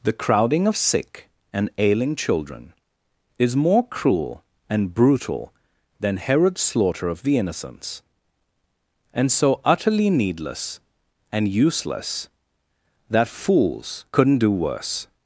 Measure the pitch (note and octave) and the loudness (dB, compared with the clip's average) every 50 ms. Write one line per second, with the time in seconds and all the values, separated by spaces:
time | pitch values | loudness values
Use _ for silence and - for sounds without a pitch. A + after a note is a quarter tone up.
0 | - - A2+ - - - A2 G#2 A2 A#2+ C#3+ E3 F#3+ G#3+ G#3 - - - - F2 | -2 -2 -4 -2 0 2 2 2 4 2 0 0 0 0 0 0 -2 0 -2 -2
1 | - _ - - - _ _ _ _ _ - G2+ G2+ - _ - G#2+ G#2 G#2 A2 | -4 _ -18 -20 -20 _ _ _ _ _ -4 -4 -4 -4 _ 0 2 2 2 0
2 | B2+ C#3 D#3 - - - G2+ D#2+ D2+ C#2+ C2 A#1 A#1 D#2+ _ _ _ _ _ _ | -2 -4 -4 -4 -2 -2 -2 -2 -2 -8 -14 -18 -18 -20 _ _ _ _ _ _
3 | _ _ _ _ _ _ _ - B2 B2 B2 C#3 D3 E3+ F#3+ A#3 A#3+ _ - - | _ _ _ _ _ _ _ -2 0 0 2 2 2 4 4 2 2 _ -10 -2
4 | - C#3+ B2 E2+ D2 B1 A#1 - _ _ _ _ _ _ G#2+ G#2+ G2+ F2+ F2 A2+ | 0 2 2 2 -2 -6 -10 -14 _ _ _ _ _ _ -2 -2 -2 -2 2 4
5 | A#2+ C3+ C#3+ B2 - - D2+ A1 A1 - _ _ _ _ _ _ _ _ _ _ | 6 6 4 2 -2 -6 -6 -8 -8 -12 _ _ _ _ _ _ _ _ _ _
6 | G#2 G2+ G2 F#2 - - C3+ D3+ F3 F#3+ F3+ - - - - B2 G2+ F2+ E2+ - | -4 -4 -4 -4 -2 0 2 2 2 2 0 -2 -6 -2 0 2 2 2 0 -2
7 | F#2 F2 E2+ E2+ - C#3 C#3+ B2 G2+ F2 E2 - - C2 A#1 G1+ - - - - | -4 -6 -6 -4 -2 0 0 0 0 -2 -6 -8 -12 -14 -16 -14 -14 -14 -14 -14
8 | _ _ _ _ _ _ _ _ _ _ _ _ _ _ _ _ _ _ _ _ | _ _ _ _ _ _ _ _ _ _ _ _ _ _ _ _ _ _ _ _
9 | _ _ _ A#2 C3 C3+ - - - C#3 C3 - - C3+ E3 - - A3 G#3+ G#3 | _ _ _ -2 0 0 2 2 2 2 2 2 2 2 2 2 2 0 0 2
10 | G#3 G#3 F#3 C#3 G#2 F#2 F2 E2 D#2+ C2+ A#1 - - - - - _ _ _ _ | 2 2 2 2 2 0 -2 -6 -8 -10 -10 -10 -10 -10 -12 -14 _ _ _ _
11 | _ _ _ _ _ _ - G#2+ G#2+ G2+ G2 G#2+ C3+ E3 D#3 - - D2+ B1 G#1 | _ _ _ _ _ _ -4 -2 -2 0 2 2 2 2 2 -2 -6 -6 -8 -8
12 | - - - - - _ _ _ _ _ _ _ _ _ _ _ _ _ _ _ | -8 -8 -10 -10 -10 _ _ _ _ _ _ _ _ _ _ _ _ _ _ _
13 | _ _ G#2+ A2+ A#2 - - - - - G3 D#3+ G#2+ E2 A#1+ G#1+ - - - - | _ _ 0 0 0 0 -6 -6 0 2 4 4 4 2 -2 -6 -12 -14 -14 -14
14 | - _ - - C3 C3+ C#3+ B2+ A2+ G#2+ G2+ F#2 E2 C#2+ A#1+ - - - - - | -16 _ 2 4 4 4 4 4 4 2 2 0 -2 -4 -4 -6 -8 -8 -10 -10
15 | - _ _ _ _ | -12 _ _ _ _